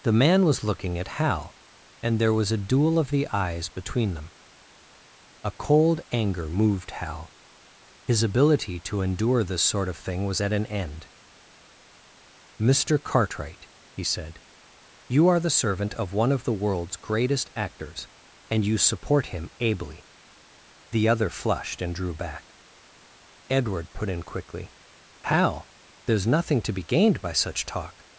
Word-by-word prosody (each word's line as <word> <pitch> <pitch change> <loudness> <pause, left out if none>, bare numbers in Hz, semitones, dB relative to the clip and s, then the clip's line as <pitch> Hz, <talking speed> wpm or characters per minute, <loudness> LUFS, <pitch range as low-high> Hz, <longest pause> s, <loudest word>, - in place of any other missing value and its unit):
The 115 - +2
man 160 - +6
was 145 -8 +2
looking 95 -4 -3
at 90 - -7
Hal, - - -1 0.5
and 115 -1 +1
there 110 0 +3
was 110 -1 +1
a 110 - +1
duel 135 +11 +2
of 150 -4 +1
the 140 0 +1
eyes 90 -4 -2
between 100 +1 -3
them. 75 +1 -12 1.1
A - - -3
cold 160 +2 +3
anger 95 -9 -1
moved 100 +1 +1
Hal. - - -9 0.7
His 115 -2 +3
ability 115 - +3
to 100 +3 -4
endure 110 +6 +1
this 90 -3 -2
sort 100 +1 +3
of 90 -2 -6
thing 95 +2 -5
was 95 -1 -1
at 100 +1 0
an 105 0 0
end. 90 -7 -7 1.5
"Mister 135 +6 +4
Cartwright," 130 - -2 0.2
he - - -8
said, 80 +2 -3 0.7
"you 150 +8 +5
are 175 -1 +6
the 170 0 +2
servant 100 -1 +2
of 100 -5 -5
one 115 +6 +3
of 135 -3 -1
the 110 -5 -1
world's 95 -4 -2
greatest 125 +5 -1
actors; - - -7 0.4
and 110 -2 +1
you 110 +1 +1
support 145 +6 +4
him 85 -2 -8
ably." 90 -10 -3 0.9
The 110 0 +3
other 110 -2 +2
flushed - - -3
and 85 -1 -3
drew 90 -2 -5
back; - - -10 0.9
Edward 110 -11 -1
put 105 - -6
in 85 -3 -4
quickly: - - -10 0.5
"Hal, - - +2 0.4
there's 110 +4 +2
nothing 155 -7 +1
to 110 - -3
be 95 -3 -6
gained 200 - +4
by 85 -2 -6
such - - +1
talk!" - - -9
110 Hz, 155 wpm, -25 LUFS, 95-125 Hz, 1.5 s, man